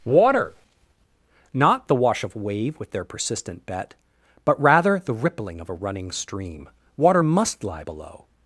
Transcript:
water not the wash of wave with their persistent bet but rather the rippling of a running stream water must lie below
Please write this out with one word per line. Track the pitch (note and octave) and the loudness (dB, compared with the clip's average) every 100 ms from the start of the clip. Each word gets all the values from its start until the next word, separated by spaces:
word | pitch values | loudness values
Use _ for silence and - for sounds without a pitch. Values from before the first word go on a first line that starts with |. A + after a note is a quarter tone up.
water | A#2 D3 A#3+ C4+ - - _ _ _ _ _ _ _ _ _ | 6 6 6 2 -2 -10 _ _ _ _ _ _ _ _ _
not | C3 D3+ B3+ - | 2 2 2 0
the | |
wash | C3 A#2+ G#2+ | 2 2 0
of | G2 | -6
wave | A2+ G#2 G2+ A#2+ D#3 | -8 -6 -4 -4 -6
with | - | -8
their | G2+ | -8
persistent | F2+ A2 - A#2 - E2+ | -8 -8 -6 -6 -8 -12
bet | - F#2 - - _ _ _ _ | -8 -8 -8 -14 _ _ _ _
but | - D3 | 0 4
rather | C#3+ D#3+ F#3+ G3 | 6 6 4 0
the | D#3+ | -2
rippling | A2 D#3+ - G2+ E2+ | -2 -2 -4 -10 -10
of | E2+ | -10
a | |
running | F2+ G2 G2 F#2 | -6 -6 -6 -8
stream | - - G2 F#2 D#2 C#2+ _ _ - | -10 -8 -8 -8 -12 -18 _ _ 2
water | E3 F3+ | 4 4
must | D#3 F3 A3+ - | 2 2 0 -4
lie | G2+ D#2+ | -8 -8
below | D#2 D#2 D#2 - _ _ | -10 -12 -14 -18 _ _